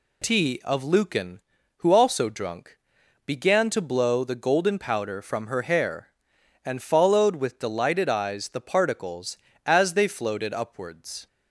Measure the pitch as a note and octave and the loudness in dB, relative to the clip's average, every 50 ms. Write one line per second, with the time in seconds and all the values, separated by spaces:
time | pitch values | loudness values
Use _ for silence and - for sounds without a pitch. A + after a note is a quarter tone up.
0 | _ _ _ _ - - A3+ G#3+ E3 C3+ B2 - - - C#3 C#3 C3 C#3+ F3 G#3 | _ _ _ _ -2 0 2 2 2 0 -2 -4 -4 -4 -4 -4 0 2 2 2
1 | G#3+ - - G#2+ F#2 F2+ F2+ - _ _ _ _ _ _ _ _ - E3+ F3+ A3 | 2 2 -4 -4 -4 -4 -14 -18 _ _ _ _ _ _ _ _ 2 6 6 6
2 | B3 B3 - - B2+ A2 A2 - G2+ F2 E2+ F2+ _ - - _ _ _ _ _ | 6 4 2 -2 -2 -4 -4 -6 -8 -8 -8 -10 _ -20 -20 _ _ _ _ _
3 | _ _ _ _ _ - D3 B2+ B2 F#3 G3+ G#3+ A3+ A3+ - A3+ F3 C3+ B2+ B2+ | _ _ _ _ _ -8 -8 0 2 4 4 4 2 2 -2 -4 -2 0 0 2
4 | B2 A#2+ A#2+ B2+ C3 B2 B2+ A#2+ - C3 C#3 D#3+ F3 G#3 G3+ F#3 - - A#2 G#2+ | 2 2 2 0 0 -4 -6 -4 0 2 2 2 2 0 -2 -2 -4 -2 -2 -2
5 | G2+ G2+ F#2+ G2+ - - - A2 A2 G#2+ C3 B2+ A#2+ D#3 E3+ E3 C3 F#2+ E2 D#2+ | -2 -6 -8 -10 -8 -6 -6 -6 -6 -4 -6 -6 -2 0 0 0 0 -2 -4 -10
6 | - _ _ _ _ _ _ _ _ _ _ _ _ C3+ B2+ B2 - - D#3+ D#3 | -14 _ _ _ _ _ _ _ _ _ _ _ _ -8 -8 -8 -4 2 4 4
7 | F3 F#3+ G3+ G#3 G#3+ G#3 F#3 D3 C3 B2 _ _ - A2+ A2 A2 A#2 C#3+ E3+ F#3 | 6 6 4 4 4 2 0 0 -4 -4 _ _ -6 -4 -2 0 0 0 0 0
8 | F#3 C#3+ A#2 G#2 G2+ G2+ G2+ G2+ G2+ - - B2+ _ - - F#3 F#3 D3 A#2 - | 0 0 0 -2 -2 -4 -6 -8 -10 -10 -10 -12 _ 0 0 0 2 2 -2 -6
9 | - F2+ F2 F2 F#2 - - _ _ _ _ _ _ C#3+ D#3+ F3 G3 F#3 E3 G3+ | -8 -10 -10 -10 -12 -14 -14 _ _ _ _ _ _ 4 4 4 4 2 2 0
10 | G#3 F#3+ - - A#2 A2 G#2+ G#2 A2 G#2+ - A2+ A#2 - _ - F#2 E2+ E2 E2 | 0 0 -2 -4 -4 -4 -2 -2 -4 -6 -4 -6 -8 -8 _ -14 -14 -14 -14 -16
11 | _ - - - - _ _ _ _ _ | _ -16 -16 -16 -16 _ _ _ _ _